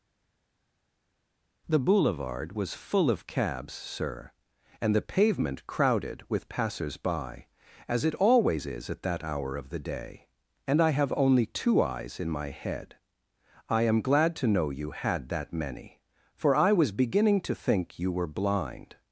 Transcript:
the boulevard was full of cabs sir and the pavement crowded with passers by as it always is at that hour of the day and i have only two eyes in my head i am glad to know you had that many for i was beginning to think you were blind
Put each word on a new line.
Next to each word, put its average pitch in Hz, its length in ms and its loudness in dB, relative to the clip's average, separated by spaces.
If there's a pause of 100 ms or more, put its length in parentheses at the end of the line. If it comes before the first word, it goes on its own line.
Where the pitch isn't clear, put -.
(1700)
the 156 120 4
boulevard 85 760 2
was 101 200 -2
full 180 360 0
of - 180 -2
cabs 71 460 -4
sir 62 580 -8 (500)
and 110 140 2
the 107 60 4
pavement 127 640 0
crowded 113 640 0
with - 220 -2
passers 98 480 -4
by 67 480 -4 (420)
as 123 160 0
it 151 120 0
always 185 520 2
is 60 220 -8
at - 140 -8
that 87 200 -2
hour 71 320 -4
of 65 140 -8
the 80 100 -6
day 64 480 -8 (400)
and 147 160 2
i 160 80 2
have 139 240 0
only 131 300 4
two 220 360 2
eyes 62 380 -4
in 85 100 -2
my 73 200 -2
head 67 480 -8 (720)
i 113 140 2
am 113 180 4
glad 151 360 2
to 127 100 0
know 87 240 2
you 73 200 -6
had 82 380 -4
that 78 240 -4
many 69 480 -6 (340)
for 147 180 2
i 165 200 4
was 156 180 4
beginning 131 520 2
to - 120 -2
think 95 420 0
you 90 140 0
were 87 160 0
blind 80 680 -2 (140)